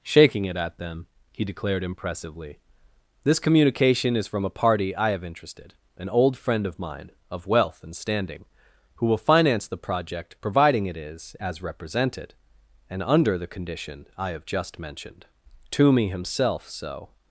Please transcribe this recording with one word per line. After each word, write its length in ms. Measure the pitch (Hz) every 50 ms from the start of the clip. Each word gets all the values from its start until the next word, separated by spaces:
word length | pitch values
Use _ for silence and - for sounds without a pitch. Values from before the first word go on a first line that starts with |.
| _
Shaking 420 | - - 151 151 131 - 107 98
it 120 | 95 87
at 200 | 90 85 87 _
them, 280 | - 90 85 82 82 82 _ _ _ _ _
he 140 | _ - 120
declared 380 | 98 98 - - 101 98 92 92
impressively: 720 | 90 90 - - 90 82 - - 82 76 82 80 73 71 _ _ _ _ _ _ _ _ _ _ _ _ _ _
"This 140 | 139 156
communication 800 | - - 156 160 156 151 139 - - 131 131 127 - - 123 120
is 120 | 113 98
from 160 | - - 101 98
a 140 | 95 _
party 380 | - - 117 110 101 98 95 92
I 160 | 87 107 110
have 120 | 101 87 87
interested 520 | 85 82 - - - - - - - _ _ _ _ _
an 140 | - 92 98
old 300 | 101 120 127 139 131 -
friend 260 | - - 117 110 101
of 140 | 95 85 -
mine 320 | 87 80 71 71 80 - _ _ _ _
of 160 | 92 90 90
wealth 380 | 95 107 120 101 80 - _ -
and 120 | 80 82
standing, 500 | - - - 107 104 98 82 73 73 - _ _ _ _ _ _ _ _ _ _
who 100 | - 120
will 140 | 113 113 101
finance 480 | _ - 156 165 165 147 120 107 -
the 100 | - 95
project 600 | 87 - - 95 90 90 - 87 85 - _ - _
providing 460 | - 107 98 135 147 151 135 110 98
it 100 | 92 80
is 380 | 82 76 76 80 82 - - - -
as 220 | 101 92 85 80
represented, 720 | 92 82 78 _ 85 80 - 117 131 131 - - - - - _ _ _ _ _ _ _ _ _ _ _
and 140 | 92 95 90
under 340 | 95 143 165 151 113 95
the 80 | 85 85
condition 640 | - - 98 87 85 82 - - - 71 71 71 _ _
I 140 | - 95 92
have 140 | 85 78 _
just 340 | - - 92 87 - - -
mentioned." 480 | 82 76 71 - - - - - - _ _ _ _ - - - - -
Toomey 400 | - - 143 143 131 123 110 98
himself 580 | 92 92 90 - - - 131 113 92 78 -
so 440 | - - - - 73 69 67 - _ _ _ _ _